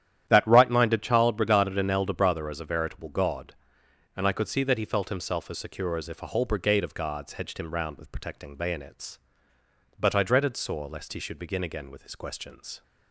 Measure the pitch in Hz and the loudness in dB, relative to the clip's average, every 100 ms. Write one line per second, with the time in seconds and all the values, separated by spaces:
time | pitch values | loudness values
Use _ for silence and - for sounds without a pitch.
0 | _ _ _ 107 110 117 127 120 117 110 | _ _ _ 6 10 8 8 4 4 2
1 | - 120 120 107 107 104 98 95 98 95 | 2 4 4 2 4 4 4 0 0 0
2 | 95 90 95 82 76 76 78 82 80 - | 0 2 2 2 -6 -8 -4 -2 -2 -6
3 | 80 73 90 69 - - _ _ _ _ | -6 -2 0 -2 -12 -20 _ _ _ _
4 | _ - 98 98 104 135 131 107 107 107 | _ -2 -2 0 -2 -2 0 -2 0 -2
5 | 95 95 - 87 - 87 - - 92 82 | -2 -6 -4 -4 -4 -10 -10 -6 -4 -4
6 | 80 82 - - 123 104 104 104 85 - | -6 -10 -4 -2 0 0 2 2 0 -4
7 | 78 73 76 - 87 - 82 82 78 76 | -4 -4 -8 -8 -8 -6 -6 -4 -4 -8
8 | 80 - 85 - 73 71 87 82 69 - | -10 -8 -8 -10 -14 -6 -4 -4 -8 -16
9 | - - _ _ _ _ _ _ _ _ | -16 -18 _ _ _ _ _ _ _ _
10 | 104 101 95 127 139 - - 80 71 76 | 2 2 2 2 2 -4 -6 -6 -6 -8
11 | - 92 - 76 82 92 87 78 69 69 | -10 -10 -10 -6 -4 -2 -2 -6 -10 -14
12 | - - 73 - - - - - _ _ | -16 -10 -10 -10 -14 -14 -16 -16 _ _
13 | _ | _